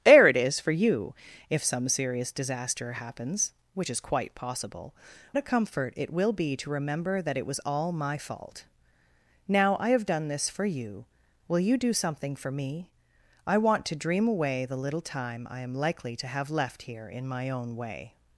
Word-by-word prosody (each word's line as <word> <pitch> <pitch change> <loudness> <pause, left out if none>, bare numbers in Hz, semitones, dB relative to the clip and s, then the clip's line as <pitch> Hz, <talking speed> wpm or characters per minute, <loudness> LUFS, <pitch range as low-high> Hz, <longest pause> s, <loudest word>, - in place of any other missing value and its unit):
"There 290 0 +14
it - - +7
is 130 +3 +3
for 160 - 0
you! 210 +7 +2 0.4
If 155 -2 +1
some 125 +1 +1
serious 125 -1 +1
disaster 125 -3 -3
happens 120 - -2 0.2
(which 185 -7 -3
is 120 -2 -1
quite 135 -1 -2
possible), 125 0 -8 0.4
a 280 - +3
comfort 210 - 0
it - - -5
will 195 +7 +2
be 160 - -2
to 145 - -7
remember 150 +7 -2
that 145 -3 -2
it 130 - -2
was 140 +1 -2
all 150 +4 -1
my 145 -3 -2
fault! 145 - -11 0.8
"Now 195 0 +5
I 215 +5 0
have 250 -4 +4
done 155 -5 -1
this 145 -1 0
for 195 +2 -3
you, 120 - -5 0.4
will 175 +1 +2
you 225 +9 +4
do 245 -2 +1
something 150 -8 -1
for 135 0 -7
me. 145 +6 -6 0.6
I 200 +4 +5
want 215 -1 +4
to 165 - -2
dream 175 +9 +1
away 140 - 0
the 130 0 -6
little 140 +5 -3
time 120 -5 -7
I 125 +1 -9
am 125 0 -8
likely 140 -4 -2
to 130 - -5
have 140 +3 -4
left 145 -5 -2
here 110 -3 -12
in 125 +4 -9
my 130 0 -4
own 120 -2 -5
way. 115 - -9
145 Hz, 195 wpm, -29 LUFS, 125-180 Hz, 0.8 s, There